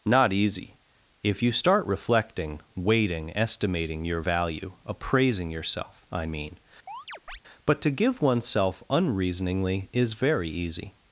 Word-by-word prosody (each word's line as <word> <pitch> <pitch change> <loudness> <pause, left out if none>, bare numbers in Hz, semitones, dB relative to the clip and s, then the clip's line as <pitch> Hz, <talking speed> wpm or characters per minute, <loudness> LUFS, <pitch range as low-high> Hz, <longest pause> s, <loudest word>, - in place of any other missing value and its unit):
"Not 125 -1 +6
easy, 100 -1 -1 0.4
if 105 +3 0
you 120 - +5
start 180 - +4
reflecting, 100 -7 -1
waiting, 90 -4 +1
estimating 90 -8 0
your 85 0 -2
value, 85 +2 -2
appraising 125 -11 +1
yourself, 80 -1 -4
I 90 -3 -4
mean; 75 -2 -8 1.0
but 150 0 +3
to 150 - +2
give 240 - +1
oneself 110 -9 +2
unreasoningly 95 - 0
is 125 -2 +2
very 110 - +1
easy." 85 +5 -6
95 Hz, 120 wpm, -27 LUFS, 85-120 Hz, 1.0 s, Not